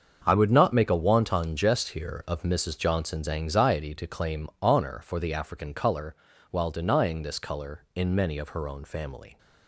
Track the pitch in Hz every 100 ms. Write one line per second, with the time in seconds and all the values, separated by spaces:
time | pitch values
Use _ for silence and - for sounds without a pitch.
0 | _ _ - 98 104 127 185 120 110 87
1 | 90 113 110 90 80 76 104 120 - 80
2 | 82 73 - 82 90 87 - - 85 82
3 | 80 80 76 76 80 90 127 80 76 76
4 | 82 - 82 78 78 _ 107 139 69 -
5 | - 87 82 76 - - 73 - 120 80
6 | 76 - _ _ _ 87 85 82 85 147
7 | 101 80 76 - - 73 71 76 _ -
8 | 90 92 92 73 76 85 73 69 73 80
9 | 73 65 - _ _ _